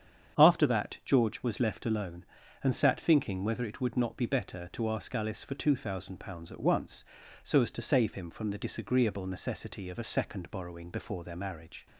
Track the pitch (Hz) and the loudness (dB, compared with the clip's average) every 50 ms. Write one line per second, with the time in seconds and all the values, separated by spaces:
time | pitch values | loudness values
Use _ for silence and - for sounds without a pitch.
0 | _ - - - - - - - 147 175 170 - 156 120 120 107 - - - - | _ -20 -20 -20 -20 -4 6 8 8 8 10 6 2 2 4 0 0 -4 -10 -14
1 | _ - 143 127 117 107 107 - - 123 104 - 120 110 - - - 117 110 107 | _ 4 4 6 6 4 0 -2 -4 -4 0 0 0 0 0 -2 -2 0 0 0
2 | 101 87 85 87 85 _ - - - - - - - 135 127 - - 135 - - | -2 -4 -8 -10 -14 _ -20 -20 -20 -20 -18 0 0 0 2 4 4 2 2 2
3 | - - 160 147 - - 95 92 95 110 113 110 123 104 - - 127 120 123 127 | 4 4 4 4 4 0 -4 -2 0 -2 -2 -2 -4 -6 -4 -2 -4 0 2 0
4 | 123 - - - 127 - 139 123 - - - 90 87 90 - - 113 110 110 104 | 0 0 0 -2 -2 0 0 -2 -2 -4 -8 -8 -10 -8 -4 -2 -2 0 0 -2
5 | - - - 117 107 107 104 - - - - - - 151 139 - - 107 98 92 | -4 -4 -4 -2 -2 -2 -4 -6 -8 -8 -8 -2 2 2 2 2 0 -4 -4 -4
6 | - - 95 - - - 90 82 85 82 - - 120 165 170 90 69 - - - | -6 -8 -10 -10 -8 -10 -8 -8 -10 -10 -10 0 2 2 2 2 0 -6 -12 -16
7 | - - - - - - - - - - - 143 120 - - - - - 151 127 | -16 -18 -20 -20 -20 -20 -20 -18 -6 2 4 4 4 4 -2 -6 -2 2 4 4
8 | 117 104 - 101 90 85 - - 113 104 101 98 - 107 - - 101 - 127 127 | 4 2 0 -6 -8 -8 -8 -4 -4 -4 -2 -2 -4 -4 -4 -6 -4 0 2 4
9 | 123 107 98 101 92 92 92 - - 127 110 - - 107 - - 95 90 90 110 | 4 4 2 -2 -4 -4 -4 -4 -4 -4 -4 -4 -6 -8 -8 -6 -6 -6 -6 -6
10 | 117 - - 120 107 - - 101 82 - - 98 90 87 87 85 85 87 87 92 | -6 -2 -2 -2 -2 -2 -6 -8 -8 -6 -6 -6 -6 -6 -8 -10 -10 -8 -8 -8
11 | - - 104 87 85 87 85 90 98 98 87 80 82 80 - - - _ - | -6 -6 -6 -6 -6 -8 -6 -6 -6 -6 -6 -8 -12 -16 -16 -18 -18 _ -20